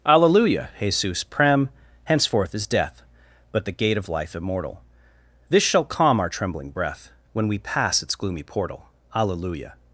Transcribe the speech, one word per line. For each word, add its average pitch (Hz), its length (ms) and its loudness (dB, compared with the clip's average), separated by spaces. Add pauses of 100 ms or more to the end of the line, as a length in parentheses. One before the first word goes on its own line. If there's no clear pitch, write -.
Alleluia! 165 640 4 (100)
Jesus 98 440 -2
prem: 139 460 2 (360)
henceforth 117 500 0
is 104 100 -4
death - 380 -2 (480)
But 107 140 -2
the 98 60 -6
gate 107 280 0
of 92 100 -10
life 78 260 -6
immortal; 87 460 -6 (680)
This 190 120 4
shall 180 220 2
calm 147 360 2
our 87 100 -2
trembling 80 420 -6
breath, 78 420 -8 (220)
When 110 160 -2
we 104 80 -2
pass 110 440 -2
its - 140 -10
gloomy 90 260 -6
portal. - 500 -8 (220)
Alleluia 90 600 -4 (200)